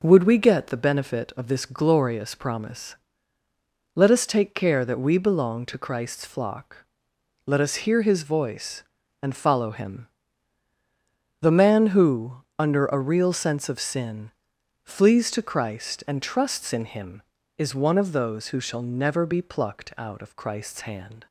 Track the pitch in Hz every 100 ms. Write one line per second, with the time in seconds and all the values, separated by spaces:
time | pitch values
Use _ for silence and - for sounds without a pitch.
0 | 160 185 180 233 226 165 - 123 143 143
1 | 131 120 123 - 117 131 - 127 156 160
2 | 127 117 107 - 135 113 107 120 - -
3 | _ _ _ _ _ _ _ _ _ -
4 | 202 240 - 214 202 - 180 139 123 120
5 | 135 180 202 180 120 117 123 131 - 123
6 | 120 - - - 110 101 - - _ _
7 | _ _ _ _ - 139 143 - 220 233
8 | 214 185 147 156 127 - - - _ _
9 | _ _ 139 - 151 131 113 107 101 98
10 | 117 _ _ _ _ _ _ _ _ _
11 | _ _ _ _ 160 170 202 214 220 190
12 | 165 120 117 127 _ - 151 143 139 139
13 | 135 175 180 175 165 147 - 127 - 139
14 | 117 107 110 _ _ _ _ _ - -
15 | 202 233 220 - - 156 113 107 - -
16 | - 139 - 247 269 - - 120 113 113
17 | 95 95 _ _ _ - 147 135 147 185
18 | 196 147 117 110 - 135 - 120 123 123
19 | 143 156 170 175 - - 107 - - -
20 | 113 95 104 - 110 104 104 - - 101
21 | 95 110 -